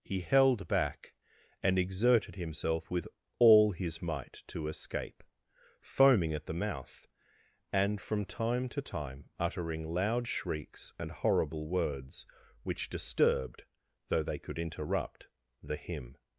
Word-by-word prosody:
He 95 -1 -3
held 125 -1 +4
back, - - -1 0.5
and 95 -1 +3
exerted 95 +6 +3
himself 80 -2 -2
with 90 -2 -2 0.3
all 110 -3 +9
his 85 -3 -4
might 80 -7 -5
to 75 - -4
escape, 75 - -5 0.6
foaming 120 -13 +5
at 75 0 -4
the - - -4
mouth, 100 +5 -5 0.6
and 100 +1 +2
from 105 +1 -2
time 120 +4 -1
to 140 - -3
time 70 - -7
uttering 80 -2 -2
loud 105 +9 0
shrieks 75 -8 -4
and - - -5
horrible 75 -1 0
words, 75 -7 -3 0.4
which - - -3
disturbed, 65 -2 +1 0.4
though - - +1
they - - -4
could - - -8
interrupt, 80 -1 -3 0.3
the 75 - -4
hymn. 70 -8 -8
90 Hz, 130 wpm, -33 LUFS, 80-105 Hz, 0.6 s, all